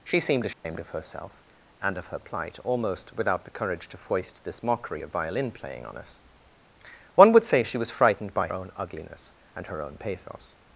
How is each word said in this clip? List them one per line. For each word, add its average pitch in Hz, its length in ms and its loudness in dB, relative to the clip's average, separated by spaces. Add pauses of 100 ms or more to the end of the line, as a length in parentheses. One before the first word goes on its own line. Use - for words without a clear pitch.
She - 160 2
seemed 139 260 2
ashamed 82 340 -6
of 85 100 -12
herself - 540 -10 (380)
and 95 160 -2
of 87 100 -10
her - 120 -8
plight, 87 440 -8
almost 113 500 -2
without 98 320 0
the - 60 -14
courage 92 380 -4
to - 80 -14
foist - 460 -4
this - 200 -10
mockery 113 400 -4
of 78 100 -12
violin 95 400 -2
playing 64 340 -12
on 55 120 -12
us - 240 -16 (920)
one 208 180 12
would 226 100 10
say 127 220 4
she - 120 -4
was 117 140 -2
frightened 107 420 4
by 92 200 0
own 92 240 -6
ugliness 82 580 -10 (220)
and 90 100 -10
her 78 160 -6
own 73 160 -8
pathos. - 560 -10 (220)